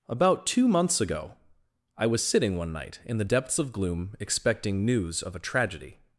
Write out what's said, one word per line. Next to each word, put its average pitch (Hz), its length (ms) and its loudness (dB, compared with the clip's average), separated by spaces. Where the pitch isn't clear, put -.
About 165 380 2
two 254 220 4
months 180 320 4
ago 80 360 -4
I 113 120 0
was 113 160 2
sitting 110 340 2
one 85 160 -4
night 76 320 -10
in 117 120 -4
the 107 80 0
depths 120 360 0
of 135 140 -2
gloom 92 460 -2
expecting 104 640 0
news 101 360 0
of 90 140 -10
a 90 40 -10
tragedy. 87 600 -4